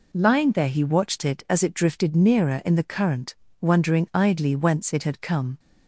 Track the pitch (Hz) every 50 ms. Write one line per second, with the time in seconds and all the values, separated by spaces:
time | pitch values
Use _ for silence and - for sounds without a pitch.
0 | _ _ - 180 185 214 254 285 311 285 220 180 147 135 131 147 147 143 156 175
1 | 196 - - - - 143 135 - - - 185 170 185 175 - - 175 165 - _
2 | 185 160 151 165 185 220 247 233 175 139 135 131 - 175 170 165 165 - - -
3 | 202 180 139 123 127 - - _ - - - _ - 165 175 175 160 160 160 165
4 | 170 - - 185 196 208 190 156 147 143 139 139 151 170 160 156 - - - 147
5 | - 151 139 _ - - 175 147 127 127 131 - _ _ _ _ _